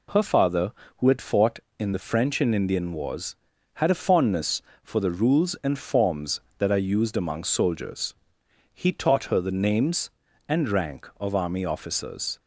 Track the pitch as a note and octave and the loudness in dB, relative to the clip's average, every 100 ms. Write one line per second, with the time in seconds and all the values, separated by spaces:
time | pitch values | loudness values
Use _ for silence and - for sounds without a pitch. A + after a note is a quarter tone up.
0 | - G3+ G3+ B2 F#2 F2 F#2+ - - _ | 0 0 2 4 4 2 -2 -6 -20 _
1 | B2+ C3+ - G#2+ A2+ - _ _ G#2 F#2+ | 2 2 2 4 4 2 _ _ -4 -4
2 | - A2+ B2 - B2+ G#2+ G2 F#2+ F2 D#2+ | 0 0 0 0 0 2 0 0 -2 -4
3 | C#2 C#2 - - _ _ _ - E3+ F3+ | -6 -6 -10 -14 _ _ _ -2 0 0
4 | - F3+ B2 F2+ - - _ _ - A2 | 4 4 4 0 -2 -6 _ _ -4 -2
5 | F#2+ F2 A#2 C#3+ F3 - C#3 C#3 - C3 | 0 2 2 4 0 -4 -4 -4 0 2
6 | G2+ D2+ D2 - _ _ G2+ G2+ F#2+ G2+ | 2 0 -6 -8 _ _ 0 0 0 0
7 | A2+ G#2+ E2+ D#2 D#2+ - F#2 E2 A#1+ - | 0 -2 -4 -4 -4 0 0 0 -8 -8
8 | - - _ _ _ _ _ - F3+ - | -10 -12 _ _ _ _ _ -4 -4 0
9 | D#3+ C3 - G2 F2+ F#2 G2+ G#2+ D3 F3 | 2 2 2 0 0 0 0 2 0 -2
10 | - _ _ _ - D#3+ C3 G2 D#2+ C2 | -8 _ _ _ -4 -2 0 0 -2 -8
11 | - _ G2+ G2 F2 F2+ F2+ D#2 E2+ - | -18 _ -2 0 0 -2 -2 -4 -6 -8
12 | - - - - | -8 -10 -10 -10